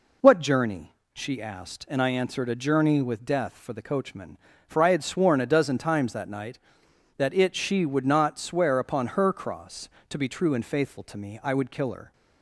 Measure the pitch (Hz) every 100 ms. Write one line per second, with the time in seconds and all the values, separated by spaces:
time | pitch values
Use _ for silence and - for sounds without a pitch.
0 | _ _ 269 202 139 131 117 90 - _
1 | _ - - 127 107 92 92 - - 135
2 | 131 127 123 - 123 120 135 156 156 147
3 | 123 113 123 139 101 - - 110 - 143
4 | - 101 85 - _ _ _ 151 170 175
5 | - - 185 139 123 156 143 127 160 160
6 | 120 110 95 104 107 - _ _ _ _
7 | _ - 139 180 185 - - 196 156 135
8 | 131 151 151 - - 175 165 131 - 143
9 | 123 - 190 - - 85 92 - - _
10 | _ 151 131 - 175 127 - 147 139 -
11 | - 104 101 110 139 135 127 - 135 90
12 | - _ _ _